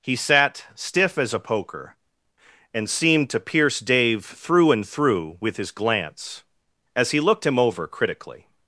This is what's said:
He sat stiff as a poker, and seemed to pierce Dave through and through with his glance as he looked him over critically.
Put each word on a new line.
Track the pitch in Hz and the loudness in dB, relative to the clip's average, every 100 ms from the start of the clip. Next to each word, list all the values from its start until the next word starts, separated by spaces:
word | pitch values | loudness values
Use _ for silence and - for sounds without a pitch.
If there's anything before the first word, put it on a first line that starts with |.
He | - | -4
sat | 123 - 143 143 - - | -4 4 4 4 -2 -20
stiff | - - 170 185 - | -14 -4 0 0 0
as | 120 | -2
a | 113 | -4
poker, | - 110 90 76 67 _ _ _ _ _ _ _ _ | -2 -4 -4 -14 -18 _ _ _ _ _ _ _ _
and | 113 107 | -6 -4
seemed | - 165 160 139 | 0 2 2 0
to | 113 | -4
pierce | - 160 147 - | -2 0 0 0
Dave | 110 127 120 110 | 0 2 2 0
through | - - - 175 160 | -6 -16 0 4 4
and | 113 101 | 2 -2
through | - 147 95 80 87 | -2 0 0 -4 -6
with | 110 - | -6 -4
his | 95 | -10
glance | - 110 110 78 - - - _ _ _ _ _ | -4 0 0 -4 -12 -16 -16 _ _ _ _ _
as | 123 123 | 0 2
he | 147 | 2
looked | 165 220 156 | 2 2 2
him | 127 | 2
over | 120 90 78 | 2 0 -10
critically. | - 110 78 - 60 _ _ | -2 -2 -2 -12 -18 _ _